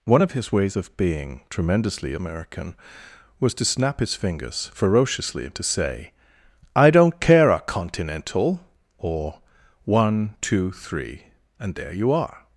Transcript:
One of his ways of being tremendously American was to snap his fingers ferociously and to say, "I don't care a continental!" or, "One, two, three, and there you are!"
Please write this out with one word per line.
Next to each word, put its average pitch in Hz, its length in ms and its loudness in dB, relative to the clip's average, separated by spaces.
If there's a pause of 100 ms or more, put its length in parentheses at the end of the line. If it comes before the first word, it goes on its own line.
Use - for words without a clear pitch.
One 131 180 6
of 185 100 2
his 127 200 -4
ways 107 260 2
of - 180 -6
being 73 540 -2
tremendously 87 640 -2
American 82 640 -10 (640)
was 127 160 0
to - 100 -4
snap - 340 -2
his 113 140 -2
fingers 80 600 -6
ferociously 104 720 0
and 69 100 -14
to - 80 -8
say, 67 500 -4 (640)
"I 143 160 8
don't 170 280 4
care 160 300 6
a 82 120 2
continental!" 90 960 -4 (400)
or, 78 420 -6 (440)
"One, 107 540 2
two, 92 320 0
three, 67 560 -10 (320)
and 101 140 -8
there 76 200 -10
you 107 180 0
are!" - 340 -4 (120)